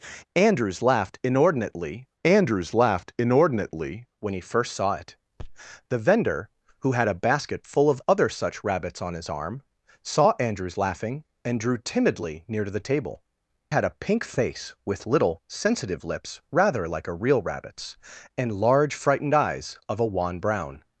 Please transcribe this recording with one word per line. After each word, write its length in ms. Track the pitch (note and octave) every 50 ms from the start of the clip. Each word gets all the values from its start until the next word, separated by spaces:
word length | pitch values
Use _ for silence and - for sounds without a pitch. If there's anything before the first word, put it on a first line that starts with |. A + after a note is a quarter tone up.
| - - - - - _ _
Andrews 460 | E3+ G3 A3+ G3 B2 A#2 G2 F2+ -
laughed 380 | A#2 A#2+ C3 A2+ F#2+ - - - -
inordinately 840 | B2+ B2+ C3+ D3+ F#3 E3 B2 G#2+ - _ E2+ E2+ D2 E2 A#2 C3 _ _ _ -
andrews 500 | D#3+ F#3+ G#3+ F#3 A#2 A2 F#2 E2+ - -
laughed 400 | A2 A#2+ A#2 G2 F2 - - _ -
inordinately 880 | A#2+ A#2+ B2 C3+ E3+ F3 B2+ G2+ - - - D#2+ D#2 C#2 F2 A2 A#2+ _ _ _
when 120 | - G2+ G2
he 80 | F#2
first 320 | - - - A#2 A#2+ - -
saw 220 | - G2 G2 F#2+
it. 220 | D2+ - - - _ _ _ _ _ - - - - - - - - _ _
The 100 | B2+ A#2+
vendor, 500 | G#2+ D#3 G#3 A#3+ F3+ G#2+ D#2+ C#2+ G#2+ _ _ _ _ _ _ _
who 140 | - C3+ B2
had 140 | A#2+ A#2
a 60 | G#2+ F#2+
basket 540 | F2 - A#2 C3+ D3+ - - - - _
full 240 | - - C#3+ C#3+ D3+
of 100 | C#3 C3 - -
other 180 | G3 G3+ D#3
such 360 | A2 - - G#2+ F2 F2 - -
rabbits 400 | G#2 F#2+ F2+ D#2+ F2 - - F#2+
on 100 | F2 F2
his 160 | E2 E2 -
arm, 320 | E2 D2 D2+ E2+ A2+ C#3 _ _ _ _ _ _ _ _
saw 320 | _ - - D#3 D3 - - -
Andrews 400 | B2+ A2+ G#2+ F#2 F#2 F2+ - G#2
laughing 460 | G2 F#2+ F2+ - - A2 C3 D3+ - _ _ _ _
and 160 | A#2+ A#2+ A#2
drew 160 | G#2+ B2 B2+
timidly 680 | A2+ _ - - A#3+ B3+ G3 A2 G2 F#2 D#2+ D2+ E2 -
near 180 | - A2 G#2+ G#2
to 60 | G2
the 80 | F#2+ G#2
table; 420 | - - C3+ D3+ A#2+ E2 - - _ _ _ _ _ _ _ _ _ _
had 160 | D#3 C3+ G2+
a 100 | F2+ -
pink 300 | _ - - G#3 A#3 -
face 500 | - - - A#2 D#2+ - - - - - _ _
with 200 | G2 G2 - -
little, 360 | G#2+ B2+ E3 A2+ F2 E2 - _ _
sensitive 540 | - - - G#3 A#3 - - F#2+ F2 D2+
lips 380 | - E2 E2 D2+ - - - - _ _
rather 380 | - D#3 F#3+ G#3+ C#3+ G#2+ F2 E2
like 200 | E2+ D#2+ - F#2+
a 40 |
real 300 | F2 E2 G#2 B2+ C#3+ A#2
rabbit's, 560 | E2+ E2 D2+ - - - - - - - - _ - - - - - - _ -
and 200 | B2+ A#2 G#2 F#2+
large 360 | G#2 A#2 C3 C#3+ D3+ D3 -
frightened 400 | - - D3 C#3 - - D3 C#3+
eyes 440 | D3+ C3+ F#2 D2 C2+ D2 - - - _
of 140 | - A2 G#2
a 60 | A#2
wan 340 | A2 F#2+ F2+ F2 F2 F2+ F2+
brown. 420 | F2+ G#2 G#2+ G2 E2+ C#2 C#2 D2 _ _ _ _